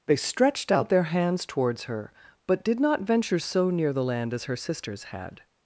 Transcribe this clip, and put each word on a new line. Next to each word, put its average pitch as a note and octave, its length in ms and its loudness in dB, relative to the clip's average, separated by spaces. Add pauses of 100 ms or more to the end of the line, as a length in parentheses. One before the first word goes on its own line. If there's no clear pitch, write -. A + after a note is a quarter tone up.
They D3+ 80 6
stretched - 560 0
out D3+ 180 2
their F#3 140 4
hands F3 420 0
towards A#2+ 380 -2
her, G#2+ 300 -8 (340)
but F#3 160 2
did A#3 160 0
not D4+ 220 2
venture G#3+ 380 2
so F#3 300 0
near D#3+ 240 0
the C3 100 0
land A#2+ 300 -2
as A#2+ 120 -6
her B2+ 100 -4
sisters - 500 -8
had. F#2 360 -12 (240)